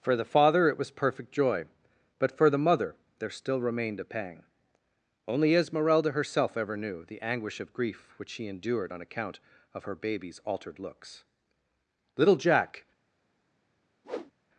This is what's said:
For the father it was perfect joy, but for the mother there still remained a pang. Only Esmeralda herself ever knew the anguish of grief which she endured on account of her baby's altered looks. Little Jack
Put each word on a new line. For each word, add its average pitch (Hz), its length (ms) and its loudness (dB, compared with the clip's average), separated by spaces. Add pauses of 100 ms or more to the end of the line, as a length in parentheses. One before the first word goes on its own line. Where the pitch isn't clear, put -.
For 127 140 2
the 113 100 -2
father 156 420 6
it 139 120 0
was 139 120 -6
perfect 127 400 -4
joy, 113 340 0 (520)
but - 180 0
for 156 140 6
the 143 80 2
mother 143 380 2 (240)
there 107 100 -4
still 135 320 -4
remained 117 380 -2
a 90 60 -8
pang. 90 380 -8 (840)
Only 151 280 2
Esmeralda 156 580 2
herself 139 440 0
ever 107 220 -4
knew 98 260 -8
the - 180 -14
anguish 113 380 -6
of 98 140 -10
grief - 420 -6
which - 140 -12
she 113 180 -10
endured 95 460 -6
on 87 100 -12
account 98 380 -8 (340)
of 98 100 -10
her 98 120 -8
baby's 95 440 -8
altered 92 380 -8
looks. - 460 -16 (920)
Little 170 200 6
Jack 135 500 0 (1700)